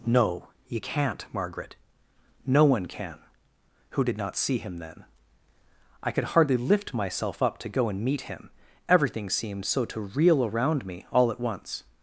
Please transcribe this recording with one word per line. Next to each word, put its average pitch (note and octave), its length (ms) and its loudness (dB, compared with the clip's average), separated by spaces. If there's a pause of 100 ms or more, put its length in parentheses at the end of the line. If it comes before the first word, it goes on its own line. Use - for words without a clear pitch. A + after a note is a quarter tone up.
"No, A2 420 2 (200)
you A#2 140 -6
can't, - 540 -4
Margaret. F2+ 420 -6 (720)
No C#3 160 6
one B2 220 4
can F2 340 -10 (720)
who C3+ 120 0
did A2+ 140 -2
not G2 180 -4
see C3 220 -2
him F2+ 180 -8
then. E2 260 -12 (1000)
I A#2+ 120 -2
could - 220 -2
hardly C#3+ 200 6
lift D3 380 0
myself G#2 500 -2
up A#2 140 0
to - 120 -8
go A#2 200 0
and G2 120 -4
meet C3 200 -2
him - 300 -12 (360)
everything C3 420 2
seemed G2 360 -4
so - 180 0
to A2+ 160 -6
reel C3 460 4
around A#2 400 0
me F#2 260 -8
all A#2+ 220 4
at - 80 -8
once. - 420 -6 (200)